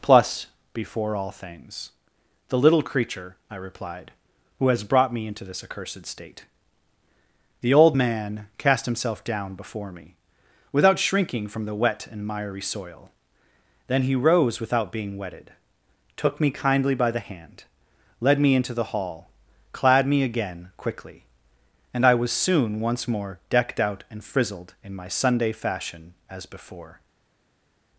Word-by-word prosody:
'Plus - - +6 0.2
Before 110 -1 -4
all 95 -1 -5
things, 90 -4 -12 0.6
the 125 - -1
little 155 +3 +6
creature,'' 95 -8 -4
I 105 - -11
replied,' 90 -2 -11 0.5
who 130 -1 +3
has 120 -4 +1
brought 130 +2 +4
me 110 -2 -5
into 105 -1 -9
this 95 -1 -9
accursed - - -10
state."" - - -12 1.1
The 125 +3 +2
old 155 -1 +8
man 105 -4 -1
cast 135 -4 +3
himself 120 -2 -3
down 100 -4 -5
before 100 +1 -10
me, 90 -2 -18 0.5
without 190 +7 +5
shrinking 145 - 0
from 110 +1 -7
the 105 0 -6
wet 120 +3 0
and 105 -2 -10
miry 105 -2 -6
soil: 90 -6 -7 0.8
then 130 +1 +2
he 130 +1 +1
rose 145 -2 +4
without 115 -3 -1
being 100 -3 -6
wetted, 95 -3 -11 0.6
took - - -1
me 145 -3 +3
kindly 135 0 +2
by 120 -2 +2
the 120 0 -5
hand, 85 -4 -16 0.6
led 140 +4 +4
me 140 -2 +5
into 125 -1 0
the 115 -4 -3
hall, 90 -4 -6 0.4
clad 130 +1 +5
me 140 0 +2
again 95 -8 -4
quickly; - - -9 0.7
and 125 +1 +1
I 125 - +9
was 120 0 0
soon 120 -13 +2
once 120 +2 -2
more 100 -5 -4
decked 125 0 +1
out 100 -1 -1
and 105 -1 -12
frizzled 100 -9 -3
in 100 0 -12
my 90 -1 -11
Sunday 120 +2 +1
fashion 85 -4 -7
as - - -11
before. - - -16
115 Hz, 150 wpm, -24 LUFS, 100-130 Hz, 1.1 s, I